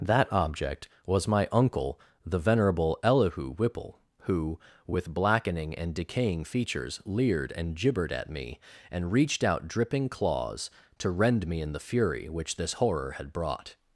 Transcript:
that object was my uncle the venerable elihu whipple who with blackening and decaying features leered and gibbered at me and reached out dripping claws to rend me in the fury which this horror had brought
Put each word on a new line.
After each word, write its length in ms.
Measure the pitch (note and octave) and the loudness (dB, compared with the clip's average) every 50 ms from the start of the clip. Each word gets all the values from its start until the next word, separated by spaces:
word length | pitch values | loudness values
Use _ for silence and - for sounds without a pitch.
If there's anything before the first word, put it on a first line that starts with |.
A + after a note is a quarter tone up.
that 300 | E2 F2 A2 B2+ D3+ - - | 2 4 4 4 4 2 2
object 560 | F#2+ E2 D2+ D2 - D2+ C2+ C#2 - - _ _ _ _ | 0 2 0 -2 -2 -4 -4 -4 -6 -12 _ _ _ _
was 220 | - F#2+ G2 - | 0 2 2 2
my 200 | G#2+ G#2 G2+ G2 - | 2 2 2 2 4
uncle 480 | - A#2 C3 B2 - D2+ C2 C#2 - _ - _ _ _ _ | 4 4 4 4 2 0 -4 -4 -6 _ -16 _ _ _ _
the 140 | E2+ F#2 F2 | -4 -4 0
venerable 600 | E2 A2 A2+ A#2 G#2 G2 F2+ E2 D#2+ D#2+ - - - | 2 4 4 6 4 4 4 4 2 0 0 2 2
elihu 500 | A2+ C3 C#3+ G#2+ F2+ - F2+ C#2 C2 D2+ | 4 4 6 4 2 0 -4 -8 -8 -2
whipple 480 | E2+ A2+ A#2 - - - - - _ _ _ _ _ - | -2 -2 -2 -2 -6 -12 -12 -16 _ _ _ _ _ -2
who 340 | - F#2+ E2+ D#2 D#2 E2 - - - - - _ | 0 0 0 0 -2 -6 -8 -12 -20 -20 -18 _
with 260 | - - F2+ - E2 D#2 | -4 -4 -4 -2 -2 -2
blackening 600 | F2 F#2 G2+ A2 A2+ - G2 F2 E2 D#2 D#2 - | 0 2 4 4 2 2 -2 -2 -2 -4 -6 -6
and 200 | - E2+ E2+ D#2 | -6 -6 -4 -4
decaying 480 | F2+ E2+ - - B2+ B2 G#2+ F2 E2 D#2+ | -4 -6 -4 -2 0 0 0 0 -2 -6
features 580 | - - B2 A#2+ - - D2+ B1 B1 - - - | -4 -2 -2 -2 -2 -4 -6 -6 -6 -10 -10 -6
leered 460 | G#2 F#2+ A2+ C3 B2 F#2 D2+ C2+ C#2 - | -4 0 2 2 2 2 0 -2 -4 -4
and 220 | - E2+ E2 D#2+ | -4 -4 -4 -2
gibbered 360 | E2 G2 C3+ B2+ F#2+ E2+ C#2+ | 0 0 2 2 2 -2 -2
at 180 | - B1 - - | -4 -6 -6 -6
me 300 | D#2 D2 B1+ A#1+ B1 - - - - - - - | -8 -8 -8 -8 -10 -14 -16 -20 -20 -20 -16 -8
and 220 | - F2+ F2 E2+ | -6 -4 -2 2
reached 320 | G2+ C3 D3+ C#3+ - - B2 | 2 2 2 2 0 0 2
out 240 | G2+ E2+ - - | 2 2 0 -2
dripping 420 | E2 - A2 A#2 - - C#3 C3+ B2+ | -4 -2 -2 0 0 0 -2 -2 -4
claws 600 | - - G#2 F2 D2 B1+ A#1+ A1+ G#1+ - - - _ - - _ _ _ | -2 0 0 0 0 0 -2 -4 -6 -8 -10 -12 _ -20 -20 _ _ _
to 100 | - G2 | -2 -2
rend 380 | F2 F2+ G#2+ A#2+ B2 A2 F2+ | 2 4 4 6 6 4 2
me 140 | E2+ E2+ D#2+ | 0 -2 -2
in 100 | D#2 D2+ | -2 -4
the 80 | D2 C#2+ | -4 -6
fury 500 | - - - A#2+ A2+ F2 C#2 A1 G1+ D#2 | -6 -2 0 2 2 2 0 -4 -6 -6
which 260 | D#2+ E2 D#2 - - | -6 -6 -6 -6 -4
this 180 | - E2+ - - | -4 -4 -4 0
horror 380 | - B2+ A#2 F2 D2 C2 C2+ | 0 2 2 2 0 -4 -6
had 220 | C2 - D2 C#2+ - | -6 -8 -10 -8 -6
brought 420 | E2+ E2 D2+ C2+ - - - - _ _ _ _ | -4 -2 -2 -4 -4 -8 -16 -20 _ _ _ _